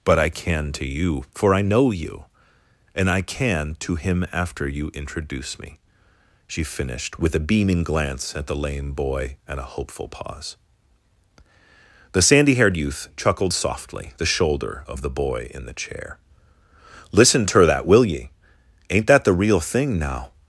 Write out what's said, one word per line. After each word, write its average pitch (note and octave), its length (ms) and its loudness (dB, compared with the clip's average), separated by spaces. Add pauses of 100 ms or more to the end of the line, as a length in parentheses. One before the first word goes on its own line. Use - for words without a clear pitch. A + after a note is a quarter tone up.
But E2+ 140 4
I D#2+ 120 2
can D#2 440 -4
to - 120 -8
you, C#2 460 -4
for G2 220 2
I F#2+ 80 4
KNOW A2 300 2
you; - 340 -10 (720)
and F#2 140 2
I F#2 120 0
can D#2+ 600 -4
to F2+ 140 -2
him F2 360 -2
after E2+ 360 -6
you C#2+ 280 -6
introduce C#2+ 640 -10
me," - 200 -18 (680)
she - 160 -6
finished, - 560 -8
with - 160 0
a D#2 100 0
beaming F#2+ 380 2
glance D2 520 -4
at - 120 -8
the D2 80 -6
lame C#2+ 380 -6
boy, C2+ 420 -6 (120)
and C#2+ 120 -8
a B1 140 -14
hopeful - 340 -10
pause. - 500 -14 (1600)
The F#2 100 4
sandy C#3+ 320 6
haired G#2 220 4
youth C#2+ 380 -6
chuckled F#2 380 0
softly, - 640 -8
the - 80 -4
shoulder D2 640 -2
of B1 140 -10
the C#2 80 -4
boy B1+ 440 -6
in C2 120 -14
the A#1 80 -14
chair. - 440 -12 (960)
"Listen A#2 320 6
ter F#2 220 6
that, C#2 200 2
will A2+ 200 8
ye? C#2 240 -6 (580)
Ain't G#2+ 200 0
that C#3+ 180 6
the G2+ 80 6
real G2 260 4
thing, A#2+ 380 -2
now? C2+ 340 -6 (160)